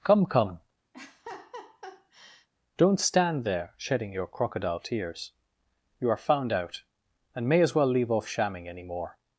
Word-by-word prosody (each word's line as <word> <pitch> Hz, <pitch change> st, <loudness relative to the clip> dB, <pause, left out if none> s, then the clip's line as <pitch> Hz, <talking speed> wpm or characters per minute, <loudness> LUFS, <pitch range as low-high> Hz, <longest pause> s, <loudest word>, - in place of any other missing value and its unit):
Come, 200 Hz, -1 st, +6 dB
come; -, -, +1 dB, 2.2 s
don't 185 Hz, +3 st, +5 dB
stand 170 Hz, -7 st, +3 dB
there 90 Hz, -5 st, -3 dB
shedding 110 Hz, -7 st, -3 dB
your 95 Hz, -2 st, -5 dB
crocodile 85 Hz, -, -3 dB
tears; 90 Hz, -8 st, -7 dB, 0.7 s
you 120 Hz, -, 0 dB
are 110 Hz, -, +2 dB
found 140 Hz, -6 st, +1 dB
out, 85 Hz, -1 st, -4 dB, 0.5 s
and 125 Hz, 0 st, -3 dB
may 165 Hz, +3 st, +6 dB
as 165 Hz, -2 st, +4 dB
well 145 Hz, -3 st, +5 dB
leave 125 Hz, -2 st, +1 dB
off 110 Hz, -1 st, -1 dB
shamming 90 Hz, -4 st, -3 dB
any 90 Hz, +1 st, -13 dB
more. 85 Hz, -1 st, -8 dB
115 Hz, 140 wpm, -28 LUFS, 90-150 Hz, 2.2 s, Come